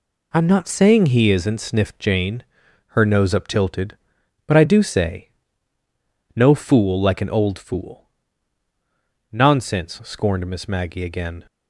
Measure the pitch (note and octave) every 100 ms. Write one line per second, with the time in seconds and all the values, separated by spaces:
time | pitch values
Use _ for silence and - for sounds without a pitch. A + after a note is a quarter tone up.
0 | _ _ _ D#3+ E3 G3 - - G3 A3+
1 | E3 A#2+ A2 F#2+ G2 A2+ - A2+ G2+ _
2 | - F#2+ F2+ A#2+ _ _ _ _ _ -
3 | G#2+ G#2 G2 F#2+ - G#2+ F#2+ - G2 _
4 | _ _ _ _ - D3+ D#3 G#3+ G3+ -
5 | E2 F#2 _ _ _ _ _ _ _ _
6 | _ _ _ A2+ B2+ D3 - C3 G2 F#2
7 | G2 F#2 G2+ G#2+ G#2 F#2+ - F2+ - -
8 | _ _ _ _ _ _ _ _ _ _
9 | _ _ _ A2 C#3 C#3+ - G2+ E2 -
10 | A#2 - G#2+ F#2+ F2+ F#2 - F#2+ F2 F2+
11 | F2 E2+ E2+ E2+ _ _